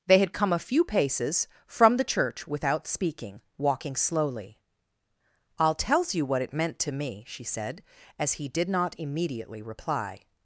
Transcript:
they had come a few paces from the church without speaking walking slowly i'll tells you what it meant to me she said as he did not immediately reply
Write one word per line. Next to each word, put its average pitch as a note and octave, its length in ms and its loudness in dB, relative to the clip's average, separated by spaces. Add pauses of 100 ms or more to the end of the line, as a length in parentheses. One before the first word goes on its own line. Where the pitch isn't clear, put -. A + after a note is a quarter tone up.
they F#3+ 120 10
had F#3+ 140 2
come G3 180 2
a E3+ 80 2
few D4 240 0
paces D3+ 640 0 (200)
from A#3 300 6
the B3 60 0
church - 440 -2
without D3 400 -2
speaking A2+ 540 -4 (160)
walking C#3 380 -2
slowly C#3 680 -2 (960)
i'll D#3+ 180 4
tells D#4+ 400 0
you D#3 100 2
what C3 160 2
it - 120 -4
meant D#3 260 -2
to - 120 -2
me C3 360 -6
she - 160 -12
said A#2 400 -6 (340)
as D3 160 0
he D3 140 -4
did E3 200 -2
not F3+ 320 0
immediately C#3+ 600 -4
reply A2 600 -4 (240)